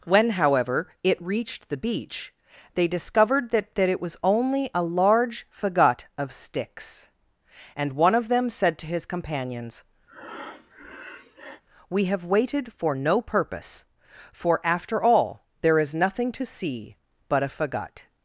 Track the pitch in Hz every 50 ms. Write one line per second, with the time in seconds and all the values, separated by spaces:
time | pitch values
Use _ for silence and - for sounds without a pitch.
0 | _ 170 180 208 226 233 208 180 165 143 139 131 120 123 123 147 175 - _ _
1 | - 185 185 - 170 180 202 226 233 - - - - _ 147 131 - 233 226 147
2 | 98 - - - - - _ _ _ _ - - - _ _ 180 175 170 175 170
3 | - - - 220 214 208 262 277 254 226 - 220 202 _ _ - 190 185 185 -
4 | 175 170 - - - 185 202 226 247 262 269 277 277 - - 180 175 165 170 180
5 | 185 202 220 233 247 240 226 - - _ _ - - 196 175 180 160 131 123 -
6 | - _ _ - 143 131 - - - - - 139 113 _ _ - - - - -
7 | - _ _ _ _ _ _ _ _ _ _ - - - _ - 147 143 135 139
8 | 160 180 208 240 233 214 240 247 254 240 - - 196 175 160 - - 151 170 170
9 | - - 180 175 160 151 156 139 127 127 123 120 120 117 - - - _ _ _
10 | _ _ - - - - - - - - - - _ _ _ - - - - -
11 | - - - - - - _ - - - - - _ _ _ _ _ _ 175 202
12 | 202 180 202 185 175 175 190 214 247 - - 285 254 226 - _ 170 156 139 135
13 | 139 147 180 240 226 - - 202 156 - 95 80 - - - - - _ _ _
14 | _ _ - - - - _ - - 170 165 - - 170 170 175 - - 226 208
15 | 185 233 240 180 120 98 - - _ _ _ _ - 165 160 156 156 139 156 160
16 | 175 196 - - 240 254 226 - 262 - - - 196 156 127 113 104 - 107 _
17 | _ _ _ _ _ _ 147 135 135 135 - - 156 135 120 107 95 - _ -
18 | - _ _ _